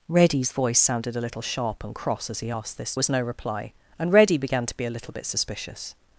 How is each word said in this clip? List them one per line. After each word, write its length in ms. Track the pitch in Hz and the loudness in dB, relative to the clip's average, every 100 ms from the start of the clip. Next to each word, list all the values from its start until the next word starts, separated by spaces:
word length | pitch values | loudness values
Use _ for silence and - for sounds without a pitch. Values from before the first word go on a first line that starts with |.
| - | 2
Reddy's 420 | 170 170 139 123 | 6 6 6 -2
voice 280 | - 127 120 | 0 2 4
sounded 360 | - 120 117 | 2 0 -2
a 60 | 117 | -4
little 220 | 117 117 | -4 -6
sharp 400 | - - 117 107 | -6 -2 -2 -4
and 100 | 107 | -10
cross 360 | 113 - 107 - | -6 -4 -4 -4
as 100 | 107 | -6
he 120 | 113 | -4
asked 280 | 107 - - | -6 -8 -10
this 180 | 117 - | -6 -2
was 120 | 127 | 0
no 120 | 135 | 0
reply, 500 | 120 - 123 107 110 _ _ - | -2 -4 -6 -6 -8 _ _ -6
and 160 | 175 | 6
Reddy 240 | 202 208 156 | 8 8 4
began 280 | 135 131 | 2 -2
to 100 | 120 | -2
be 100 | - | -6
a 60 | 120 | -6
little 220 | 117 - | -6 -10
bit 120 | - | -10
suspicious. 720 | - - - 104 - - - - _ | -6 -4 -4 -6 -10 -12 -14 -16 _